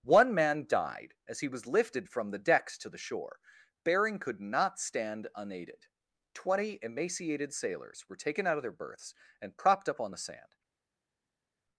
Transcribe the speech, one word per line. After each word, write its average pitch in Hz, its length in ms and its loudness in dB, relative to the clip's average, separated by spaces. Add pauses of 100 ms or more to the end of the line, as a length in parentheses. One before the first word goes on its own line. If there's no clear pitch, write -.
One 214 300 8
man 151 340 2
died 67 460 0 (140)
as - 140 -8
he 147 60 -4
was 123 200 -8
lifted 131 420 0
from 107 220 -4
the 101 80 -6
decks 139 400 4
to - 120 -10
the - 60 -14
shore. - 440 -8 (440)
Bering 202 340 2
could 110 220 -6
not 123 400 0
stand 107 560 -6
unaided. 95 520 -10 (460)
Twenty 202 480 -2
emaciated 147 720 -4
sailors 78 560 -6
were 95 80 -14
taken 151 300 -2
out 165 100 2
of 147 60 -6
their 113 100 -4
berths - 420 -12 (280)
and 98 160 -12
propped 190 300 4
up 139 120 -4
on 101 140 -4
the 87 60 -12
sand. - 400 -14 (1200)